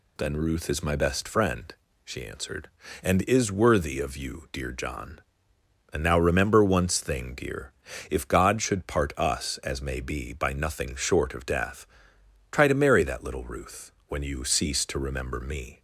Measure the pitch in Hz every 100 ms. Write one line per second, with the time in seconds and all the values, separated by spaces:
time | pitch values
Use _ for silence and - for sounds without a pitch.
0 | _ - 73 76 80 82 - 73 76 73
1 | 71 - - 107 95 58 - - _ _
2 | - - 53 - - - - _ - -
3 | 90 92 - 131 113 95 120 107 76 67
4 | 69 69 65 60 - - 62 62 64 52
5 | - - _ _ _ _ _ _ _ 78
6 | 82 87 85 87 101 110 101 92 90 -
7 | - 67 62 67 - - - _ - -
8 | - 73 - 87 95 110 - 98 - -
9 | 73 - 80 60 - - - 67 69 64
10 | 64 73 58 65 69 69 80 - 64 -
11 | - 87 67 62 - 71 57 - - _
12 | _ _ _ _ _ - 147 139 143 107
13 | 71 60 67 64 60 58 - - - _
14 | _ 71 71 67 64 - 80 67 - 73
15 | 67 65 64 62 64 73 58 -